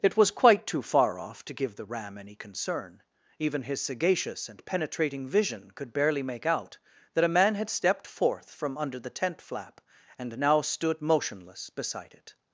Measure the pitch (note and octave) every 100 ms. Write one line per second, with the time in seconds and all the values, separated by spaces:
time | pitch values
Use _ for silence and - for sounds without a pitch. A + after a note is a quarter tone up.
0 | G3 G#3+ G3+ - B3 G#3 - D#3 - C#3+
1 | A#2+ F2+ F2+ A2 - A2 C3 G#2 G2+ A#2
2 | G#2 G2+ G2+ G#2 G#2 F#2+ - D#3+ F#2 F#2+
3 | _ _ _ _ D3+ C#3 A#2+ C3+ - A#2+
4 | E3+ F3+ A#2+ F#2+ - G#2+ - F#3 D#3 -
5 | D3+ C#3 C3 F#3 G3+ G#2+ G2 - B2+ C#3+
6 | D3+ C#3+ C3 A#2+ D#3+ E3 F#2+ - _ _
7 | _ - E3+ E3+ G3+ G3+ G#3+ - F3+ G3
8 | - - D#3+ F#2+ - - D3 C3+ D3 B2
9 | A#2+ - F#3 E3 - A#2 F#2+ _ _ _
10 | _ - B2 A2+ C#3+ D3+ D3 - D#3+ D#3
11 | D3+ D#3+ - G2 F2 F#2 - - - G#2
12 | F2 - - _ _